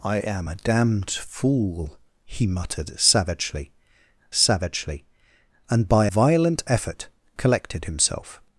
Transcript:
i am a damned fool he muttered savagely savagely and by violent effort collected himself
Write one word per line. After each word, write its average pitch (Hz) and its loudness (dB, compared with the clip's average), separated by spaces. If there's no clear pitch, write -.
i 104 0
am 98 -4
a 85 -6
damned 113 2
fool 98 -2
he - -2
muttered 87 -4
savagely - 0
savagely 85 0
and 117 2
by 107 6
violent 156 2
effort - -2
collected - 0
himself - -4